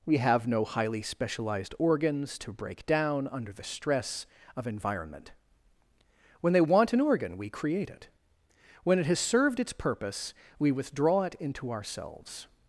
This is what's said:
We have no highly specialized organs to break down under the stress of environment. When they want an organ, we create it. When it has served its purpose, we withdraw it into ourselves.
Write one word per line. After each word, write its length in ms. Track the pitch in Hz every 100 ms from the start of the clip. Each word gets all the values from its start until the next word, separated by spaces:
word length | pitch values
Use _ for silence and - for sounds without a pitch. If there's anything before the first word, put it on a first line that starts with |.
We 120 | - 147
have 300 | 123 120 113
no 180 | 113
highly 360 | 110 117 110 113
specialized 720 | 107 - 113 - 110 101 95 -
organs 600 | 165 151 156 143 143 -
to 120 | -
break 340 | 101 98 98
down 420 | - 156 151 143 135
under 200 | 131 104
the 120 | 98
stress 640 | - - 147 135 113 - - _ -
of 100 | -
environment. 640 | 120 107 101 98 80 71 - - _ _ _ _ _ _ _ _ _ _
When 120 | 170
they 80 | 180
want 320 | 156 190 226
an 80 | 240
organ, 360 | 294 208 90 90
we 120 | 104
create 400 | - 151 180 180
it. 200 | - - _ _ _ _ _ _ -
When 140 | 175 185
it 80 |
has 140 | 156 175
served 400 | - 233 285 247
its 140 | 240
purpose, 600 | - 156 113 101 - - - - -
we 140 | 147
withdraw 520 | 135 127 139 151 196
it 120 | 185 -
into 320 | 147 135 127
ourselves. 800 | 110 104 - 80 - - - - _